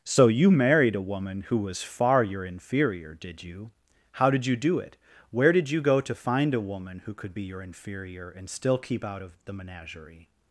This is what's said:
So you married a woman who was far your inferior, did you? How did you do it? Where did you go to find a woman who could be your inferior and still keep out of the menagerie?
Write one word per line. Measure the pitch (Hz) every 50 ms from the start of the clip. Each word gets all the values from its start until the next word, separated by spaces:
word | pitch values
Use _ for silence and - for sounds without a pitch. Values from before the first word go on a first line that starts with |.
| _
So | - - - 131
you | 113 110 123 175 196
married | 190 139 123 127 151 160 135 117 101
a | 101
woman | 95 95 101 95 98 95 95 98 92
who | - 120
was | 113 101 95 90 - -
far | - - - 123 123 135 131 117
your | 98 98 98 92
inferior, | 92 90 90 - - 123 135 151 123 95 87 80 78 80
did | - - 90 82 - 90
you? | 85 85 95 107 113 _ _ _ _ _ _ _ _ _
How | - 131 135
did | 135 135 120
you | 131 127
do | 113 127 160 180 127
it? | 98 - - _ _ _ _ - _ _
Where | - 113 135 160
did | 175 185 160 135
you | 151 165
go | 139 143 135 135
to | 135 - 120
find | - - 123 123 135 147 151 131
a | 117
woman | 101 98 101 95 92 92 92 90 -
who | - 104
could | - - 98 87
be | 107 98
your | 92 92 95
inferior | 95 90 85 - - 107 98 98 95 92 90 90 90 90
and | - 95 95 92
still | - - - 131 131
keep | 127 - - 123 110 -
out | 104 98 95
of | 95 90 85 _ _
the | - 98
menagerie? | 98 92 92 90 87 82 80 - 85 78 76 82 85 85 _ _ _ _ _